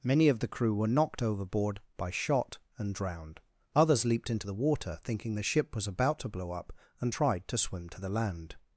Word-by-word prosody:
Many 145 +5 +6
of 130 -6 +3
the - - -1
crew 115 -3 0
were 105 +1 +1
knocked 150 +6 +2
overboard 105 -1 -1 0.2
by 90 - -4
shot, - - 0 0.2
and 100 -2 -3
drowned; 85 -5 -6 0.4
others 155 -5 +7
leaped 120 0 +1
into 110 -2 -2
the 100 - -5
water, 145 +8 0
thinking 110 -2 -4
the 105 - -2
ship 150 +3 +1
was 105 -2 -1
about 130 +10 +1
to - - -5
blow 90 -2 -7
up, 90 -1 -8 0.3
and 120 -1 0
tried 115 - +1
to 120 - -2
swim 85 -5 -1
to - - -14
the 95 -1 -5
land. 100 -7 -3
105 Hz, 210 wpm, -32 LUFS, 95-125 Hz, 0.4 s, others